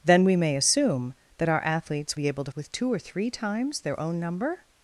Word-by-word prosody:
Then 180 Hz, +1 st, +8 dB
we 190 Hz, 0 st, +6 dB
may 160 Hz, -5 st, +2 dB
assume 135 Hz, -, +4 dB, 0.2 s
that 165 Hz, 0 st, 0 dB
our 155 Hz, -1 st, +2 dB
athletes 155 Hz, -2 st, -2 dB
be 145 Hz, -1 st, -1 dB
able 140 Hz, 0 st, -4 dB
to 140 Hz, -, -9 dB
with 150 Hz, -1 st, -10 dB
two 250 Hz, +1 st, -2 dB
or 225 Hz, -, 0 dB
three 195 Hz, +8 st, -4 dB
times 245 Hz, +5 st, -3 dB
their 145 Hz, -3 st, -4 dB
own 165 Hz, +3 st, -3 dB
number? 180 Hz, -, -4 dB
165 Hz, 225 wpm, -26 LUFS, 150-210 Hz, 0.2 s, Then